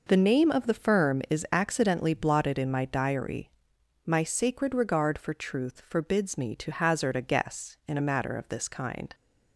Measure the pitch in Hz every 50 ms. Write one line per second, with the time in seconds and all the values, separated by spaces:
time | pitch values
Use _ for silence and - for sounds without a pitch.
0 | _ - 190 185 190 196 233 285 330 320 - 262 - 233 220 - - 226 214 196
1 | 156 139 135 135 - _ 156 156 - - - 175 202 - - - 233 208 175 -
2 | - 160 160 - - 156 151 151 147 143 139 135 131 131 131 131 131 131 - 135
3 | 131 139 139 135 - - - - - _ _ _ _ _ _ _ _ _ _ _
4 | _ - 165 160 160 - - - 233 247 254 - 277 269 254 247 233 202 180 156
5 | 151 151 151 - - - 156 _ - - - 135 127 127 - - - _ - 170
6 | 156 - 190 202 202 185 - - 131 110 - - - - - - 170 165 165 151
7 | - 131 127 127 127 - 147 131 - - - - - - - _ _ - 151 143
8 | 143 147 139 131 113 123 120 113 - _ - 117 - - - - 131 117 - -
9 | - - - _ _ _ _ _ _ _ _